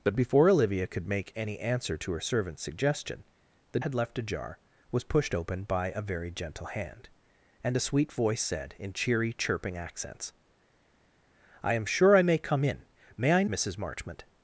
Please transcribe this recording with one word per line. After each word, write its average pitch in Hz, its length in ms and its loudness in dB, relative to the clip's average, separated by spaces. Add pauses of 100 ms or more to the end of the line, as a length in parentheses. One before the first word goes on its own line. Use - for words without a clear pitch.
But 98 120 2
before 135 340 6
Olivia 101 380 4
could 87 200 -6
make 101 280 -4
any 107 240 -6
answer 117 380 -2
to - 160 -6
her 80 60 -4
servant's 90 440 -2
suggestion, 135 600 -2 (480)
the - 80 0
had 135 160 -2
left 117 240 -2
ajar, 87 400 -6 (320)
was 123 140 0
pushed - 300 0
open 92 300 -4
by 92 240 -2
a 104 120 -6
very 87 300 -6
gentle 85 360 -10
hand, 87 420 -10 (540)
and 123 140 -2
a 120 40 2
sweet 147 320 0
voice 113 300 0
said, 69 360 -6
in 98 140 -8
cheery 113 400 0
chirping 90 440 -4
accents, - 560 -10 (1300)
"I 110 120 0
am 110 100 -2
sure 196 320 8
I 185 60 8
may 170 160 4
come 143 260 0
in; 135 220 -2 (300)
may 135 160 2
I 190 160 4
Missus 98 320 -4
Marchmont? 85 460 -10 (180)